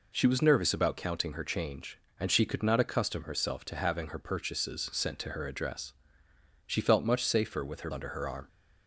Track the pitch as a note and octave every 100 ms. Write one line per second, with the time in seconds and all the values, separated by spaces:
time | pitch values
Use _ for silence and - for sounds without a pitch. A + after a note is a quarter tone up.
0 | _ - B2 B2+ D#3 C3 F2 D#2+ E2 -
1 | F2+ E2+ D#2+ D#2 D#2 G2 D#2 C#2 - -
2 | _ _ F#2+ - A2 - A2 A#2 A#2+ -
3 | G#2+ E2 - D2+ - - - D2+ F2+ E2
4 | D#2+ - - F#2 - - - D#2+ - -
5 | - - - - D2 C#2+ D2 - - _
6 | _ _ _ _ _ _ - - - G#2+
7 | F#2+ B2 - A2+ A2 D#2 C#2 D2 D#2+ C#2
8 | C2 C#2+ C#2 C2+ - _ _ _